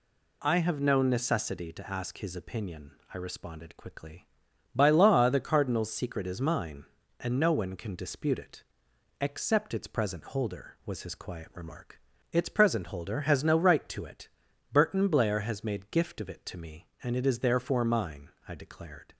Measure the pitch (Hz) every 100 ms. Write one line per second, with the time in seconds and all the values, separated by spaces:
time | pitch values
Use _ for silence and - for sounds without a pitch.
0 | _ _ _ _ 147 175 170 147 143 135
1 | 131 123 - 110 - 87 85 - - 95
2 | 92 - 95 87 - 117 98 80 73 _
3 | _ 92 90 - 87 80 82 - 92 -
4 | 80 80 _ _ _ _ _ 120 147 156
5 | 208 151 123 131 - 151 135 117 110 -
6 | 120 110 92 95 139 156 80 71 - _
7 | _ _ 123 123 165 143 92 95 110 90
8 | 90 - - - - - _ _ _ _
9 | _ _ 147 - - 220 - 104 - -
10 | 104 87 - 135 117 85 - - - 95
11 | - - - 85 80 - 82 - - -
12 | _ _ _ 170 170 - 208 117 87 92
13 | 85 120 143 139 151 160 180 160 - -
14 | 76 - - _ _ _ _ 139 156 190
15 | 196 156 107 104 104 107 110 101 - 170
16 | 170 - 98 87 - 90 82 78 _ _
17 | 123 123 135 117 123 123 - 127 117 117
18 | 90 73 73 _ - 82 - - 85 73
19 | -